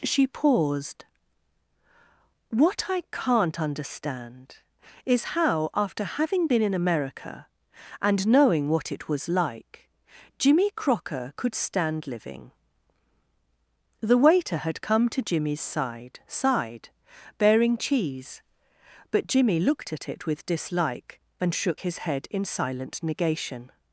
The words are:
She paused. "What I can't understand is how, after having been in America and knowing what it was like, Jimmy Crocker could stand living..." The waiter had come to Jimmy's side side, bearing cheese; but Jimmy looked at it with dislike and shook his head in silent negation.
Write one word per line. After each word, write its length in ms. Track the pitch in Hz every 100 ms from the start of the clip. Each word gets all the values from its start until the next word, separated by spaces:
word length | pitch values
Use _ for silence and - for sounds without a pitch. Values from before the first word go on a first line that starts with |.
She 220 | - -
paused. 800 | 262 - 302 233 147 143 139 - - _ _ _ _ _ _ _ _ _ _ _ _ _ _
"What 400 | 226 330 - -
I 140 | 370 -
can't 480 | - 247 240 170 156
understand 1000 | 156 147 143 - 151 127 120 127 131 - _ _ - -
is 320 | - 247 - 330
how, 320 | 311 165 156
after 420 | 202 202 - 196 -
having 300 | 311 381 330
been 160 | 240
in 100 | 208
America 720 | 190 175 165 135 - - - - _ _ - - -
and 260 | 208 202 196
knowing 400 | 254 277 160 147
what 240 | 156 -
it 160 | - -
was 220 | 147 -
like, 600 | 180 156 113 - - _ _ _ - - _
Jimmy 320 | 269 311 403
Crocker 600 | - - 214 - 139 127
could 180 | - 240
stand 540 | - - 220 160 156 143
living..." 440 | 117 - 131 123 _ _ _ _ _ _ _ _ _ _ _ _ _ _ _
The 160 | 214 240
waiter 480 | 285 359 - 156
had 160 | 160 160
come 260 | - 220 233
to 180 | - -
Jimmy's 340 | 165 151 147
side 580 | - 160 127 117 123 -
side, 640 | _ - 269 233 117 120 - _ _ - - _
bearing 400 | 208 220 233 233
cheese; 640 | - 277 165 131 135 - _ _ _ _ - - -
but 160 | 208 -
Jimmy 320 | 262 247 165
looked 340 | 196 302 -
at 160 | 151 -
it 160 | -
with 220 | - 151 -
dislike 760 | 165 - 175 151 123 - - _ _
and 140 | 175
shook 280 | - 190 151
his 280 | 180 - 170
head 220 | 139 -
in 140 | 196
silent 580 | 196 - 131 127 131 -
negation. 680 | 160 151 165 156 - 120 120 _ _